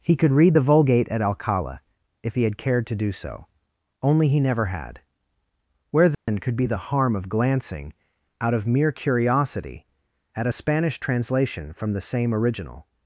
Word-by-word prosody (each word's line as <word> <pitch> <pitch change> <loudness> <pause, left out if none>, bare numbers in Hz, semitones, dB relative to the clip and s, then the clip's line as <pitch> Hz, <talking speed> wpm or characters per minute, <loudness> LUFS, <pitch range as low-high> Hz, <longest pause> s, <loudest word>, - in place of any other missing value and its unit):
He 170 - +3
could 155 0 +3
read 160 +5 +6
the 160 - +6
Vulgate 135 -4 +4
at 115 0 -3
Alcala 95 -8 -3 0.4
if 115 -1 -6
he 125 - +1
had 105 -2 -1
cared 125 -2 -1
to 115 - -4
do 105 -1 -2
so 95 - -9 0.5
(only 150 +2 +3
he 145 +2 +3
never 125 -5 0
had); 75 -10 -9 0.9
where 165 +4 +6
then 115 - -3
could 125 +1 -4
be 125 +1 0
the 110 -6 -5
harm 130 -6 +1
of 95 0 -8
glancing, 110 - -2 0.5
out 115 +1 -1
of 110 -3 -1
mere 140 +6 +2
curiosity, 120 - -1 0.5
at 115 +2 -3
a 120 - +1
Spanish 155 +2 0
translation 120 - -2
from 105 +3 -5
the 100 - -4
same 120 +2 0
original? 105 - -4
120 Hz, 175 wpm, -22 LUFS, 105-135 Hz, 0.9 s, read